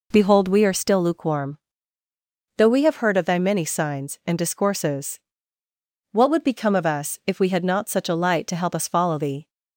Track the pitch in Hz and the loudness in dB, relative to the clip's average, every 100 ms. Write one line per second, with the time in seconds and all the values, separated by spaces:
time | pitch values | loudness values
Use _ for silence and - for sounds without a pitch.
0 | _ 208 196 202 185 202 208 185 - 196 | _ 2 6 4 4 2 2 0 0 0
1 | 170 170 165 151 139 147 _ _ _ _ | 0 -2 -4 -4 -4 -12 _ _ _ _
2 | _ _ _ _ _ - 220 262 311 - | _ _ _ _ _ 2 4 4 2 2
3 | 220 190 175 180 185 202 156 - 151 139 | 0 0 0 0 0 0 -2 -4 -4 -4
4 | 143 - - 170 170 - 202 196 156 139 | -10 -10 -6 -4 -4 -2 -2 0 -4 -4
5 | - - _ _ _ _ _ _ _ _ | -8 -14 _ _ _ _ _ _ _ _
6 | _ 208 269 311 294 233 220 196 165 147 | _ 2 2 2 0 -2 0 2 0 -4
7 | 151 - - 190 190 185 180 185 - 190 | -6 -8 -6 0 0 0 0 -2 -2 -4
8 | - 170 180 165 - 170 175 165 - 170 | -2 -2 0 0 -2 -4 -4 -4 -2 0
9 | 175 151 147 139 - _ _ | 0 -2 -4 -6 -12 _ _